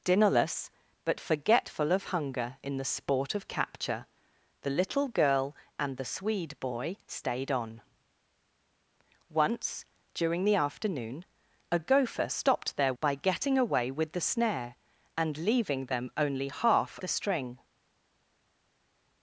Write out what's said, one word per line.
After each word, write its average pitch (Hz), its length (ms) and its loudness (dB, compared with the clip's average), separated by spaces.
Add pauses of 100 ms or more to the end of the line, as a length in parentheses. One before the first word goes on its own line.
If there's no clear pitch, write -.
Dinnerless, 180 680 2 (340)
but - 140 -2
forgetful 156 720 0
of 190 140 0
hunger 135 580 -2
in 139 140 -4
the 131 80 -4
sport - 500 -2
of 202 120 -6
capture, - 600 -4 (540)
the 139 80 -2
little 190 400 0
girl 139 440 2 (240)
and 139 200 -2
the 131 80 -4
Swede 190 560 -4
boy 131 340 -4 (100)
stayed 131 460 -4
on. 113 300 -4 (1500)
Once, 156 540 0 (300)
during 170 320 0
the 208 100 4
afternoon, 147 720 -2 (440)
a 170 100 2
gopher 262 500 2
stopped - 480 0
their 135 220 2
by 143 160 2
getting 185 420 0
away 147 320 2
with 151 220 -2
the 175 100 -2
snare 156 540 -2 (420)
and 160 200 0
leaving 165 480 2
them 123 320 -2
only 139 320 0
half 139 500 2
the 185 100 -6
string. 131 500 -2 (1600)